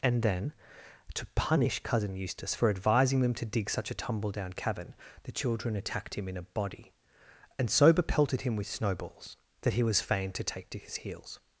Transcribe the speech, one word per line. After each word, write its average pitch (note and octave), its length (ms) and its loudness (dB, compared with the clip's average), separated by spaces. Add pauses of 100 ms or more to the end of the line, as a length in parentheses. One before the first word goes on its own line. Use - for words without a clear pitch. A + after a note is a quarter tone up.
And B2 200 2
then, G#2 320 0 (600)
to - 100 -6 (100)
punish - 480 2
Cousin G#2 320 0
Eustace - 400 -6
for A2+ 140 4
advising B2 520 4
them B2 140 2
to - 100 -6
dig G#2+ 240 -2
such - 220 -4
a G#2+ 40 -6
tumble G#2 360 -2
down F#2+ 220 -6
cavern, F#2 420 -4 (280)
the - 80 -10
children A#2 440 -2
attacked - 400 -6
him G2 140 -4
in F#2 80 -6
a F2+ 40 -6
body, - 520 -6 (680)
and A#2 100 0
so - 220 8
bepelted D3+ 500 2
him A#2+ 140 -2
with G#2 120 -2
snowballs - 680 -4 (260)
that A#2 120 2
he A#2+ 100 2
was A2+ 180 2
fain G2 300 -2
to G2+ 120 -6
take - 260 -8
to G2+ 100 -10
his - 180 -12
heels. - 440 -10 (180)